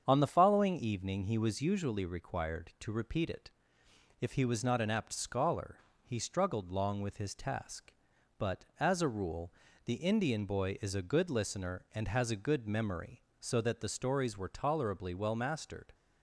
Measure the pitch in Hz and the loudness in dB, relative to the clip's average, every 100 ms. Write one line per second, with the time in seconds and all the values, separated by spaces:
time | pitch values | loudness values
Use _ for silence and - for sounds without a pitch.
0 | - 135 143 - 190 202 202 175 113 101 | 6 4 6 6 8 8 4 2 0 0
1 | 95 98 98 113 110 104 147 202 156 104 | 0 -2 0 2 2 0 0 0 0 -2
2 | 90 87 - 90 80 80 82 _ - 107 | -2 -4 -4 -2 -2 -4 -10 _ -4 -4
3 | 113 160 165 - - _ _ _ _ - | -2 -2 -2 -6 -12 _ _ _ _ -20
4 | _ _ 123 - 127 117 123 123 107 110 | _ _ -2 2 2 2 2 2 2 0
5 | - - - 123 160 113 - - _ _ | -2 -8 -4 0 0 0 -4 -14 _ _
6 | _ 120 - - 196 123 90 95 101 101 | _ -6 -2 0 2 0 -2 0 0 0
7 | 101 - 101 - - 123 - - - _ | -4 -4 -8 -6 -6 -6 -8 -16 -16 _
8 | _ _ _ _ 104 90 - - 156 185 | _ _ _ _ -4 -4 -8 -2 0 2
9 | 160 107 90 82 85 - - - - 120 | 0 0 -2 -2 -8 -14 -20 -12 -4 0
10 | 170 220 170 107 101 98 95 98 101 98 | 2 4 4 2 0 0 0 -2 -4 -4
11 | 90 147 180 120 101 104 90 92 _ 107 | 2 2 2 0 0 -4 -4 -6 _ -6
12 | 104 120 117 107 120 147 107 104 110 85 | -2 0 0 -2 0 0 2 0 0 -4
13 | 90 127 _ _ - 120 113 110 107 - | -8 -16 _ _ 0 2 2 -2 -6 -2
14 | 127 139 127 98 90 - 139 160 113 92 | 0 0 0 -2 -8 -2 -2 0 0 -2
15 | 92 90 107 113 127 156 - - - - | -4 -2 -2 0 -2 -4 -8 -12 -14 -20
16 | _ _ | _ _